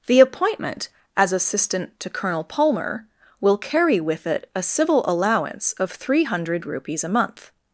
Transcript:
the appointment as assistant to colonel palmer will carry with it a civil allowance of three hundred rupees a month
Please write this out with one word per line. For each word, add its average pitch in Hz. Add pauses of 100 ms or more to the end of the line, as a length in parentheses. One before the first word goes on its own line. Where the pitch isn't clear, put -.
the 254
appointment - (260)
as 190
assistant 185
to -
colonel 170
palmer 254 (340)
will 202
carry 302
with 156
it -
a 185
civil 311
allowance 180
of 185
three 294
hundred 175
rupees -
a 165
month - (220)